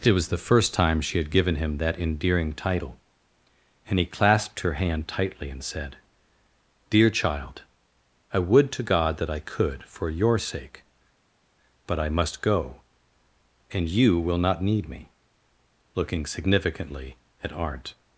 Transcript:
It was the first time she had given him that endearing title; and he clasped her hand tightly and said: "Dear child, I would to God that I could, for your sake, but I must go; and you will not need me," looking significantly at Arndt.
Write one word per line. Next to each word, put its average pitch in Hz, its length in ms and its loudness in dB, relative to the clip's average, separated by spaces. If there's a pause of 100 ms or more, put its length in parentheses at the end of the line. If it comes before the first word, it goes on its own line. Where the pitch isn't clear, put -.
It 117 100 6
was 92 160 2
the 87 80 -2
first - 360 2
time 80 260 2
she 76 200 -2
had 76 100 -4
given 87 280 2
him 76 200 -2
that 80 220 -2
endearing 82 540 0
title; 90 440 -4 (880)
and 95 120 0
he 85 60 2
clasped - 560 2
her 85 120 0
hand 80 340 -2
tightly 90 440 -4
and 67 120 -10
said: 71 340 -10 (920)
"Dear 110 220 6
child, 73 500 -4 (720)
I 101 60 2
would 117 320 4
to - 120 -8
God 80 340 2
that 80 120 -4
I 78 100 -4
could, 71 440 -4
for - 260 -8
your 104 300 2
sake, - 460 -10 (1000)
but 82 140 -2
I 78 100 0
must 80 320 0
go; 80 400 0 (960)
and 85 160 -2
you 101 280 4
will 87 200 0
not 87 240 0
need 101 260 0
me," - 220 -14 (840)
looking 85 300 -4
significantly 76 920 -2 (240)
at - 100 -8
Arndt. 76 400 -6 (240)